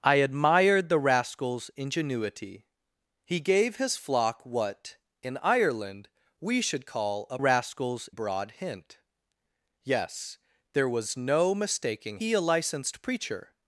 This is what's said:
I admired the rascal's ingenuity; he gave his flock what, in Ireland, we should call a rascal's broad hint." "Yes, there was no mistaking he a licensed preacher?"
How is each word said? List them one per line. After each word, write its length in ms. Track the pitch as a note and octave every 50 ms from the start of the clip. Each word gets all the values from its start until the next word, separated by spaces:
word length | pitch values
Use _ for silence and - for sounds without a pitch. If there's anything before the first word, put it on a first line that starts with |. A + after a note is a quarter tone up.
| -
I 120 | C3+ C#3+
admired 720 | C#3+ C#3 C3 C3 C#3+ D3 D3+ E3 F3+ F#3+ G3 G3+ G3 F3+ D#3+
the 80 | E3+
rascal's 720 | D3+ C#3 C#3 B2+ B2 B2 - - - C3+ B2 B2 A#2+ - - _
ingenuity; 880 | - C3+ C#3 - E3+ D#3 C#3+ B2+ A#2 G#2+ G#2 _ - G#2+ G2 F#2+ G2+ _ _ _ _ _ _ _ _ _ _ _ _ _
he 160 | _ F3 F3
gave 360 | C#3+ F#3+ F#3+ G3 A3+ A#3+ G#3
his 220 | - C4 - -
flock 460 | - - - C3+ A#2+ A2+ A2 A#2 _ -
what, 540 | C3 A#2+ A#2+ G#2+ G2+ - _ - - - _ _ _ _ _
in 160 | - B2+ C3 - -
Ireland, 680 | F3+ A#3+ B3+ G#3+ D#3 B2 A2 G2+ G2 G2 G2+ G2 _ _ _ _ _ _ _
we 200 | D#3 G3+ B3 B3+
should 280 | G#3+ - - C3+ B2+
call 400 | - - A#2+ G#2 G#2 G2+ G#2 - _
a 80 | B2+
rascal's 720 | C3 C#3 C3+ B2+ B2 - - - - C3 B2 B2 A#2 - -
broad 420 | - - A2 G#2 F#2+ F#2+ G2+ G2+
hint." 460 | - - F#3+ F3 A#2 F2+ _ _ - _ _ _ _ _ _ _ _ _ _ _ _ _ _ _ _ _ _
"Yes, 540 | C3 C3 A2+ F2+ - - - - - - _ _ _ _ _ _ _ _
there 160 | C#3+ C3+ C3
was 260 | A#2+ A#2 G#2+ G2+ -
no 380 | B2+ B2 C3 C#3+ D#3 F3 F#3 G3
mistaking 640 | G3+ G#3 G3 - - - B2 A2 - - G#2+ G#2+ G2
he 140 | A3 A3 A3+
a 80 | G3+
licensed 580 | E3+ E3 E3 E3 D#3+ - - C#3+ C3 - - -
preacher?" 520 | - - B3+ A3 - - G#2+ F2+ - _ _ _ _